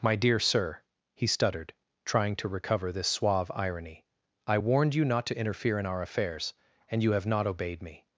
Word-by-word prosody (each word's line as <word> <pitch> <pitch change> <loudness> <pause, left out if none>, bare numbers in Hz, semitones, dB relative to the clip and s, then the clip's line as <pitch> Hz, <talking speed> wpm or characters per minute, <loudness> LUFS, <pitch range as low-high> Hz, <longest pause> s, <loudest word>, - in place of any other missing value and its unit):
"My 110 -1 +4
dear 120 +1 +4
sir," - - +2 0.3
he - - -2
stuttered, 80 0 +1 0.3
trying 105 0 +1
to - - -3
recover 95 -1 -2
this 95 0 -2
suave 95 -5 +2
irony, 85 -4 -6 0.4
"I 105 - +3
warned 135 +8 +3
you 155 0 +4
not 120 -2 0
to - - -2
interfere 110 0 -1
in 100 - -3
our 95 -1 -3
affairs 90 - -3 0.4
and 115 0 -1
you 110 - +4
have 100 -1 0
not 105 -1 +1
obeyed 85 -3 -4
me. 80 -4 -15
105 Hz, 190 wpm, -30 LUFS, 90-115 Hz, 0.4 s, My